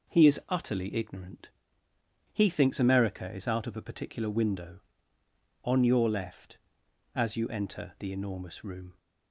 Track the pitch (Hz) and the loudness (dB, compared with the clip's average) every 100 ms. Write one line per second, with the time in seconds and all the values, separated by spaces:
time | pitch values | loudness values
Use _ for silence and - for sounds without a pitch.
0 | _ 170 151 - - 180 - 98 92 113 | _ 6 6 6 -4 -6 -2 -4 -2 -4
1 | - 95 92 - - _ _ _ _ _ | -6 -10 -12 -14 -20 _ _ _ _ _
2 | _ _ _ - 214 - 135 123 123 131 | _ _ _ 2 2 4 2 4 4 4
3 | 113 - 92 101 117 113 113 107 - - | 2 -2 -8 -6 -4 -4 -4 -8 -10 -10
4 | - - 110 107 110 95 87 90 _ _ | -10 -6 -2 0 0 -2 -8 -16 _ _
5 | _ _ _ _ _ _ - 131 123 123 | _ _ _ _ _ _ 0 2 4 4
6 | 117 104 90 - - - _ _ _ _ | 2 0 -4 -14 -20 -20 _ _ _ _
7 | _ 135 117 117 113 113 101 - 92 - | _ -4 -2 -2 -4 -2 -6 -6 -12 -8
8 | 98 95 98 92 90 - 101 92 92 - | -6 -6 -6 -6 -10 -12 -10 -10 -12 -18
9 | _ _ _ | _ _ _